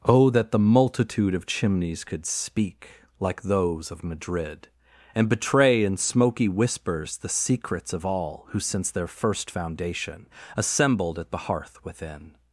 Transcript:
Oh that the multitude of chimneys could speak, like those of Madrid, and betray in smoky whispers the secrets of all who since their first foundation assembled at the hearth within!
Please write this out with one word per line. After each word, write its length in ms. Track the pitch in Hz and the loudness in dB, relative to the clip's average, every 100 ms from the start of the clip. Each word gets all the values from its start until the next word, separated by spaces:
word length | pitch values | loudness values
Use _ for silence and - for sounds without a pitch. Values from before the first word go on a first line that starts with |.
Oh 260 | - 127 135 | 6 6 6
that 200 | 117 110 | 4 2
the 80 | 110 | 4
multitude 760 | 104 120 131 - 113 - 98 | 6 6 4 0 -2 0 0
of 100 | 90 | 0
chimneys 580 | - - 107 95 87 82 | -4 -2 0 0 -2 -6
could 220 | - 90 | -8 -8
speak, 760 | 82 - - - 101 _ - - _ _ | -6 -6 -4 -2 -4 _ -20 -20 _ _
like 240 | 95 - | -4 -4
those 480 | 95 98 87 80 78 | 0 2 2 -2 -8
of 120 | 82 | -8
Madrid, 640 | 87 78 - 87 78 73 - _ _ - - | -8 -8 -4 -4 -4 -10 -20 _ _ -20 -6
and 160 | 110 110 | 0 2
betray 540 | 113 - 139 135 117 | 2 2 6 6 6
in 120 | 101 | 2
smoky 540 | 95 - 123 120 - 110 | 0 0 4 2 2 0
whispers 680 | 92 123 - - 82 78 - | 2 0 0 -4 -4 -6 -10
the 120 | 90 | -6
secrets 640 | - - 127 - 85 - | -4 0 -2 -2 -6 -4
of 100 | 87 | -6
all 420 | 95 95 80 - - | -4 -4 -4 -8 -6
who 100 | 104 | -6
since 300 | - 101 92 | -4 -4 -4
their 180 | 95 85 | -4 -6
first 440 | - 110 98 - | -2 -2 -2 -6
foundation 760 | 92 85 78 87 85 - 80 - - - | -8 -8 -6 -6 -6 -10 -14 -20 -20 -10
assembled 640 | - - - 139 113 85 82 | -6 -2 0 2 2 -2 -6
at 120 | 85 | -8
the 60 | - - | -8 -4
hearth 340 | 85 - - | -6 -6 -16
within! 540 | - - 80 73 80 _ _ | -16 -14 -14 -14 -18 _ _